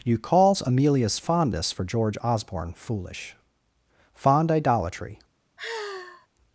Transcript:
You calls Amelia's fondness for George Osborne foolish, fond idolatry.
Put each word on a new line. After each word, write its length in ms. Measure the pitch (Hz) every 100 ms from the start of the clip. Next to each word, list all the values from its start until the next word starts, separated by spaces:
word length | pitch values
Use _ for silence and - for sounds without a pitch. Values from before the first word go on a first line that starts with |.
You 140 | 120 113
calls 460 | - 170 190 196
Amelia's 560 | - 127 147 139 110 -
fondness 520 | - 170 143 85 -
for 120 | -
George 340 | 92 117 110 107
Osborne 500 | 117 117 - 92 82
foolish, 640 | - - 107 87 - - - _ _ _ _ _ _ _
fond 340 | - 135 143 160
idolatry. 720 | 160 147 117 87 - - 107 _ _ _ - 453 453 415 381 359 349 _ _ _